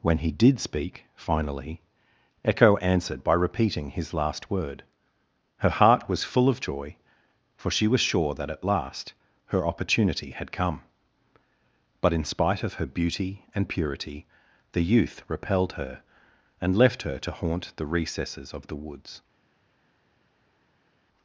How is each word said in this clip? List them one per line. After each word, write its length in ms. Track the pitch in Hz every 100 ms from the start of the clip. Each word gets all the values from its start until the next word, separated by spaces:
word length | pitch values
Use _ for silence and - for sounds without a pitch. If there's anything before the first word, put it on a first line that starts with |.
When 180 | 101 80
he 120 | 80
did 300 | 76 117 127
speak, 460 | - 76 80 - _
finally, 680 | - - 80 76 69 73 85 _ _ _ _ _ _ -
Echo 320 | - 113 101
answered 440 | 90 90 - 65
by 120 | -
repeating 560 | 85 87 - 113 90 73
his 240 | 87 82
last 360 | 80 76 - -
word. 340 | 98 73 67 - _ _ _ _ _ _ _
Her 120 | 92
heart 380 | - 107 120 -
was 160 | 90
full 240 | - 127 127
of 140 | 123
joy, 360 | - 69 73 - _ _ _ _ _ _
for 160 | 92
she 160 | - 107
was 120 | 120
sure 360 | - 98 76 71
that 140 | 73
at 160 | 71
last 500 | 92 98 67 - - _ _ _ _
her 180 | 98 82
opportunity 680 | - 90 - 101 76 69
had 200 | - 69
come. 300 | - 90 71 - _ _ _ _ _ _ _ _ _ _ _
But 100 | 90
in 140 | 82 73
spite 360 | - 85 101
of 120 | 104
her 120 | - 78
beauty 600 | 87 85 - 95 98 _ 104
and 140 | 98
purity 560 | - 76 67 - 73 - _ _ _ _
the 100 | -
youth 400 | 87 117 78 - -
repelled 440 | 78 - 98 92
her, 280 | - 67 64 _ _ _ _ _ _
and 160 | 90 95
left 280 | 127 -
her 140 | - 65
to 120 | -
haunt 400 | - 82 85 - -
the 80 | 76
recesses 680 | 85 82 - 71 - 69
of 140 | 73 -
the 80 | 73
woods. 460 | 76 71 - - _ _ _ _ _ _ _ _ _ _ _ _ _ _ _ _ _ _ _ _